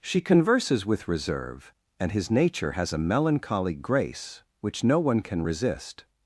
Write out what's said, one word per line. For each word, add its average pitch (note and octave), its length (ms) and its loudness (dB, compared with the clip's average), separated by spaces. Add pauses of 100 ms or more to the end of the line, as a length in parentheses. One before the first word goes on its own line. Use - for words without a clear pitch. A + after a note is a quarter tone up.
She - 180 0
converses E3+ 640 4
with G#2 220 0
reserve, C#2 640 -4 (260)
and F2+ 120 -2
his G2+ 200 -2
nature A#2 420 2
has F2 220 -4
a D#2+ 60 -4
melancholy G#2 760 0
grace F2 680 -6 (180)
which - 240 -4
no C#3 140 6
one B2+ 220 2
can F2 220 -4
resist. E2 640 -4 (200)